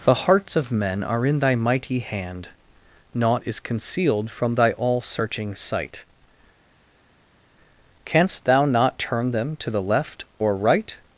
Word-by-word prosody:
The 130 Hz, -, +7 dB
hearts 190 Hz, -, +2 dB
of 145 Hz, -6 st, -1 dB
men 100 Hz, -3 st, -2 dB
are 115 Hz, +3 st, -1 dB
in 145 Hz, +1 st, +1 dB
Thy 135 Hz, -1 st, +4 dB
mighty 125 Hz, +2 st, -1 dB
hand; 90 Hz, -6 st, -8 dB, 0.7 s
Naught 120 Hz, 0 st, +1 dB
is 115 Hz, -, -1 dB
concealed 115 Hz, -1 st, 0 dB
from 120 Hz, +2 st, -2 dB
Thy 115 Hz, -2 st, +5 dB
all 125 Hz, 0 st, -1 dB
searching 110 Hz, -3 st, -3 dB
sight; -, -, -3 dB, 2.0 s
Canst 175 Hz, +4 st, +2 dB
Thou 130 Hz, +3 st, +5 dB
not 130 Hz, -2 st, +2 dB
turn 120 Hz, 0 st, -1 dB
them 120 Hz, +6 st, -3 dB
to -, -, -5 dB
the 105 Hz, -3 st, -2 dB
left 105 Hz, +3 st, -2 dB
or 105 Hz, -2 st, +1 dB
right? 115 Hz, -, +1 dB
120 Hz, 145 wpm, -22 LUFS, 110-130 Hz, 2.0 s, The